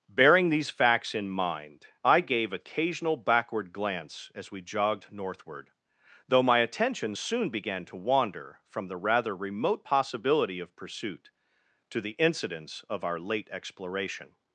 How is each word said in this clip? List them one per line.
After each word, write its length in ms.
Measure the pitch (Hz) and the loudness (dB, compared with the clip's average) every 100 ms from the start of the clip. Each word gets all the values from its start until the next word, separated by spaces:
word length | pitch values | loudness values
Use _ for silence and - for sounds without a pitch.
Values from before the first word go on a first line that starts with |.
| _ | _
Bearing 400 | 101 139 180 180 | 8 8 10 6
these 200 | 156 139 | 2 -2
facts 460 | - 123 117 - | 2 4 4 0
in 140 | 113 98 | -4 -2
mind, 560 | 95 90 78 76 73 - _ | 0 -2 -2 -10 -20 -20 _
I 180 | 123 160 | 4 4
gave 300 | 135 120 110 | 4 -2 -2
occasional 640 | 95 - - 170 156 165 151 | -6 -6 -4 -4 -2 -2 -2
backward 560 | 107 117 117 110 95 | 2 2 2 -6 -6
glance 600 | 98 104 90 76 - - | -4 -4 -4 -8 -16 -14
as 160 | 104 - | -14 -12
we 100 | 98 | -12
jogged 520 | 87 104 104 104 - | -8 -2 0 -2 -8
northward, 580 | 104 95 87 - 71 - _ _ _ _ - _ | -10 -8 -10 -14 -16 -18 _ _ _ _ -20 _
though 140 | 131 | 4
my 180 | 127 120 | 6 4
attention 560 | 117 - 240 240 113 | 2 0 -2 0 -6
soon 360 | 101 - 240 190 | -6 -4 -2 -2
began 360 | 107 101 95 85 | -2 -4 -6 -8
to 100 | 95 | -8
wander 640 | 101 135 113 82 69 - | 0 2 2 -4 -16 -20
from 220 | _ 123 92 | _ -8 -6
the 80 | |
rather 400 | 92 101 120 113 | -4 2 2 0
remote 500 | 92 98 101 156 220 | -4 -6 -2 -2 -2
possibility 760 | - 139 131 120 123 151 110 90 | 0 0 0 -4 2 2 2 -4
of 160 | 85 - | -10 -12
pursuit 560 | 90 - 107 85 - _ _ _ _ _ _ | -14 -8 -8 -10 -16 _ _ _ _ _ _
to 100 | 117 | -6
the 120 | 104 113 | -6 0
incidents 640 | 165 165 101 82 78 - - | 0 0 -8 -8 -12 -16 -8
of 160 | 101 | -6
our 160 | 87 85 | -4 -4
late 300 | 92 110 - | -2 -4 -4
exploration. 840 | 95 - - 92 95 95 - 69 _ _ | -12 -12 -12 -6 -4 -4 -8 -14 _ _